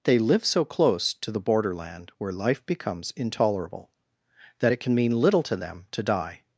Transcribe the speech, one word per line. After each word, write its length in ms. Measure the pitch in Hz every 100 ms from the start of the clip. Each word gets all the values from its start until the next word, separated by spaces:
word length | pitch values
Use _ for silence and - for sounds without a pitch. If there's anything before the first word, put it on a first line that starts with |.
They 140 | - 123
live 260 | 113 208
so 220 | - 185
close 480 | 156 - 151 90 -
to 180 | - -
the 80 | 107
borderland 720 | 95 110 104 87 82 87 87 _
where 140 | 98
life 340 | 92 107 143
becomes 460 | - 175 - 87 -
intolerable 800 | - 117 - 110 101 82 92 - _ _ _ _ _ - _
that 140 | 120
it 100 | 120
can 140 | 127
mean 160 | 123 120 117
little 220 | 156 202
to 140 | - 95
them 300 | 85 85 90
to 120 | -
die. 400 | 107 98 82 90 _